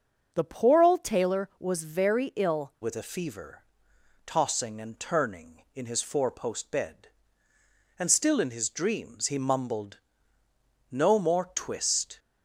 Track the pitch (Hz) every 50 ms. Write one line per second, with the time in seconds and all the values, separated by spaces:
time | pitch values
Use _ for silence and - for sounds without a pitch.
0 | _ _ _ _ _ _ _ - 160 _ - - - 233 294 330 339 349 359 339
1 | - - 220 185 185 180 190 196 196 - _ _ 165 180 185 160 160 156 156 180
2 | 190 202 214 240 269 - _ - 196 175 156 151 143 135 _ _ 107 113 - 110
3 | - - - 185 175 151 104 98 80 69 - - _ _ _ _ _ _ _ _
4 | _ _ _ _ _ - - 165 147 - - - 127 113 107 110 110 113 113 _
5 | - - 175 160 139 113 92 85 80 - - - _ _ _ 135 123 117 117 113
6 | - - - 147 135 120 - - - 120 104 - - _ - 143 104 78 - _
7 | - - _ _ _ _ _ _ _ _ _ _ _ _ _ _ _ _ _ -
8 | 180 160 - - - 302 311 240 165 131 117 117 113 - _ - 160 220 226 151
9 | 87 - - 107 - - 143 139 131 135 135 131 127 117 113 107 104 101 - _
10 | _ _ _ _ _ _ _ _ _ _ _ _ _ _ _ _ _ _ 127 127
11 | 151 190 214 214 180 160 170 180 180 180 - - - - 107 92 - - - -
12 | - _ - - _ _ _ _